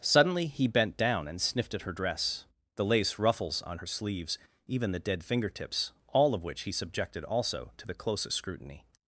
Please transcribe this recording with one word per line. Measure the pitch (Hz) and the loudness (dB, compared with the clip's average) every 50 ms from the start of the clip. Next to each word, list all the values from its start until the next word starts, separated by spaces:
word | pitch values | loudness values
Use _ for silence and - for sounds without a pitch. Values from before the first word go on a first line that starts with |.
Suddenly | - - - 147 147 180 180 175 170 | 2 8 8 8 8 8 4 0 -2
he | 156 - - 135 | -2 0 2 0
bent | 120 113 120 110 98 - | 4 4 4 2 2 2
down | - 110 120 117 92 73 | 0 2 2 2 0 -2
and | 73 82 92 | -4 -4 -2
sniffed | - - - 127 110 - - | -2 -2 0 -2 -4 -2 -6
at | 95 - | -6 -6
her | 95 | -6
dress, | 85 - 92 90 80 - - - - - - _ _ _ _ _ _ | -4 -2 -2 -2 -2 -2 -2 -4 -4 -6 -12 _ _ _ _ _ _
the | - 104 | -2 2
lace | 101 117 113 95 - - - | 4 4 4 4 2 0 2
ruffles | 104 113 113 - 101 80 80 - | 2 2 2 2 -2 -4 -4 -6
on | - - 87 | -6 -6 -10
her | 82 90 | -8 -8
sleeves, | - - - 107 104 101 87 82 80 - - - _ _ _ _ | -8 -6 -4 -2 -2 -2 -4 -4 -6 -8 -10 -10 _ _ _ _
even | - 127 127 120 101 | -6 -2 -2 0 0
the | 90 87 | -2 -2
dead | - 101 95 85 87 | 0 -2 -2 -2 -2
fingertips, | - 123 123 110 98 - - 78 - - - - - _ _ _ | -2 0 0 0 -2 -4 -6 -10 -6 -4 -4 -4 -6 _ _ _
all | _ - 131 143 147 117 | _ 4 6 6 6 4
of | 87 | 0
which | 85 85 69 - | -2 -4 -6 -4
he | - 104 | -6 -6
subjected | 95 - - 82 - - 95 - - 85 76 | -4 -4 -6 -4 -4 -4 -4 -4 -4 -10 -6
also | - 107 120 120 - - - 62 - - | -2 -2 -2 0 -2 -4 -6 -8 -10 -16
to | - - | -14 -10
the | - 87 | -10 -10
closest | - - 113 107 95 - - - | -4 -2 -2 -2 -2 -2 -4 -4
scrutiny. | - - 95 87 - 60 69 71 78 _ _ _ _ _ | -4 -4 -6 -8 -8 -10 -14 -16 -16 _ _ _ _ _